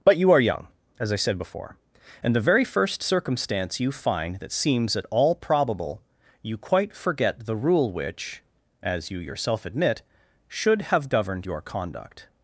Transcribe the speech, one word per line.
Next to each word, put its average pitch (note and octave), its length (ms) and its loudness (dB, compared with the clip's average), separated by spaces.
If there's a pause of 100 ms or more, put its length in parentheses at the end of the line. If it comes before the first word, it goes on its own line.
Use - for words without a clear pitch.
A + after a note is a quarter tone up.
But G3 140 8
you F#3 140 6
are D3+ 100 8
young, G#2 260 2 (320)
as A2 120 0
I G#2 40 2
said G2+ 220 0
before; - 400 -10 (460)
and A#2+ 100 2
the A#2 140 2
very A3 160 6
first - 400 -2
circumstance A#2 760 -2
you B2+ 100 0
find F2+ 480 -2
that - 140 -10
seems A#2+ 420 0
at G2+ 160 -4
all C#3+ 240 4
probable A2 640 -2 (400)
you A2 160 -6
quite G3 380 0
forget A#2 520 -2
the A2 100 -4
rule C#3 340 2
which, E2 500 -8 (400)
as F2+ 300 -4
you F#2 80 -6
yourself F2 460 -4
admit, A#2 380 -2 (440)
should G#3+ 360 0
have D3 260 0
governed F#2+ 380 0
your E2 160 -4
conduct. - 680 -8 (160)